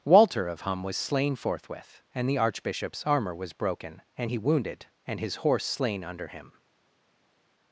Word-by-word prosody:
Walter 180 - +9
of 85 -2 -6
Hum 95 -1 -2
was 95 0 -3
slain 140 0 +1
forthwith; 125 - -6
and 125 0 0
the 135 0 +2
Archbishop's 115 -2 -1
armor 135 - +2
was 90 -1 -8
broken, - - -4 0.2
and 120 -2 -2
he 120 0 -1
wounded, 145 +3 0 0.2
and - - -4
his - - -3
horse - - +2
slain 100 -4 -1
under 90 0 -8
him. - - -14
115 Hz, 165 wpm, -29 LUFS, 95-140 Hz, 0.2 s, Walter